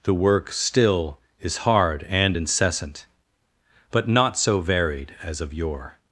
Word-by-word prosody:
The 100 Hz, -, +1 dB
work 100 Hz, +1 st, +1 dB
still 90 Hz, -, +1 dB, 0.2 s
is -, -, -4 dB
hard 95 Hz, -10 st, +1 dB
and 95 Hz, -2 st, +2 dB
incessant, 75 Hz, -2 st, -1 dB, 0.8 s
but 115 Hz, 0 st, -1 dB
not 125 Hz, +3 st, +3 dB
so 105 Hz, -3 st, +2 dB
varied 85 Hz, -4 st, -2 dB
as 80 Hz, -3 st, -8 dB
of 80 Hz, -3 st, -8 dB
yore. 75 Hz, -5 st, -8 dB
90 Hz, 135 wpm, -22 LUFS, 80-100 Hz, 0.8 s, not